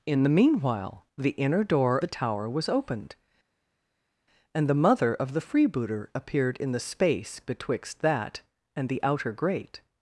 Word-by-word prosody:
In 140 -3 +3
the 140 - +5
meanwhile, 135 - +3
the 140 0 0
inner 145 +9 +1
door 135 -9 +3
the 175 - -2
tower 110 -3 -3
was 155 +6 -2
opened, 270 +2 -3 1.4
and 155 -2 +2
the 145 +1 +3
mother 185 - +5
of 135 0 -4
the 160 - -1
freebooter 125 - 0
appeared 130 -2 -1
in 140 -2 -4
the 120 - -1
space - - -1
betwixt - - -6
that - - 0 0.3
and 135 -3 -3
the 130 - -4
outer 135 -4 0
grate. - - -4
135 Hz, 155 wpm, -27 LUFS, 125-160 Hz, 1.4 s, the